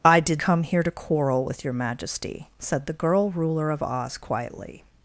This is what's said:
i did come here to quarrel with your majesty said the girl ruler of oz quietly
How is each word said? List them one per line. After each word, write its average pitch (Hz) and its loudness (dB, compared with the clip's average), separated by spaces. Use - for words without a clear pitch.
i 165 8
did 156 0
come 170 2
here 175 2
to 170 0
quarrel 135 0
with - -8
your 135 -2
majesty - -6
said 143 -2
the 160 -6
girl 196 2
ruler 160 0
of 151 -2
oz 127 -4
quietly - -6